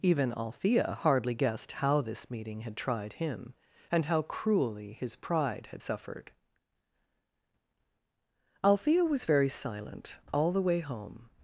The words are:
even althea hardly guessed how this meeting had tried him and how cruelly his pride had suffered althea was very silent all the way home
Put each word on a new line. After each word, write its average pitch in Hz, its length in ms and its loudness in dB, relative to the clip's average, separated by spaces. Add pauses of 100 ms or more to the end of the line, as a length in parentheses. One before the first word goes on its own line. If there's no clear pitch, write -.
even 143 320 4
althea 113 680 0
hardly 127 320 4
guessed 117 400 -2
how 143 280 2
this 110 300 -8
meeting 110 300 -8
had 113 140 -8
tried 107 380 -4
him - 400 -6 (380)
and 165 140 2
how 156 160 2
cruelly 117 720 0
his - 220 -6
pride 147 560 -2
had - 120 -12
suffered - 540 -8 (2250)
althea 294 400 6
was 302 200 0
very 139 260 4
silent - 680 -8 (160)
all 156 180 2
the 190 100 0
way 175 200 0
home 117 480 -10 (140)